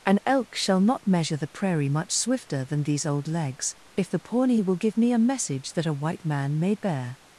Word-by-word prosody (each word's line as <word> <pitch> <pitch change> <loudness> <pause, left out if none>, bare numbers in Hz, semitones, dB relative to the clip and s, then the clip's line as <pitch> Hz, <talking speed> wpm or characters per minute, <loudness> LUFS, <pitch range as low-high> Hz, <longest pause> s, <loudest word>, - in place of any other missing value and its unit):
An 195 +1 +5
elk 260 -3 +1
shall 190 -1 +3
not 225 +2 +2
measure 165 -5 +2
the 155 - -5
prairie 165 -3 -1
much 155 +7 -2
swifter 225 - 0
than 150 +2 -2
these 145 0 -1
old 145 -1 -2
legs, 155 -5 -3 0.2
if 195 -4 -1
the 180 - 0
Pawnee 240 +4 +2
will 190 -1 +1
give 215 +4 -1
me 235 +2 +5
a 240 - +2
message 225 - 0
that 170 -1 -1
a 160 - 0
white 160 +5 -5
man 145 0 -1
may 185 +6 +2
bear." 135 - -5
170 Hz, 220 wpm, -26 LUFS, 145-215 Hz, 0.2 s, An